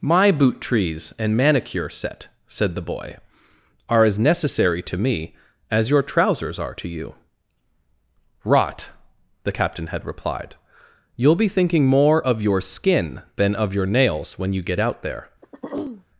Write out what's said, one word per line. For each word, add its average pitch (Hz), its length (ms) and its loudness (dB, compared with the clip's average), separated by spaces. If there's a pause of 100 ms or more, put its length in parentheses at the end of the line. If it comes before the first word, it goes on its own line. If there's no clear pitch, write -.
"My 180 280 4
boot 135 280 2
trees 85 600 -2
and 110 180 0
manicure 127 500 0
set," - 400 -10 (200)
said 95 260 -2
the 82 160 -8
Boy, - 280 -8 (720)
"are 113 160 4
as 104 140 4
necessary 104 640 2
to - 160 -6
me 98 380 -2 (340)
as 113 220 0
your 143 100 6
trousers 139 560 0
are 69 160 -6
to - 140 -10
you." 78 260 -8 (1300)
"Rot!" 107 460 0 (520)
the 101 80 -2
captain 85 380 -4
had 82 180 -8
replied. - 480 -8 (600)
"You'll 139 180 4
be 202 140 2
thinking 165 400 2
more 143 380 4
of 113 160 0
your 98 180 2
skin 92 600 -2 (160)
than 101 180 2
of 101 180 -2
your 95 120 0
nails 95 520 0
when 95 140 -2
you 95 100 -2
get 90 180 -4
out 113 220 -4
there." 62 280 -8 (880)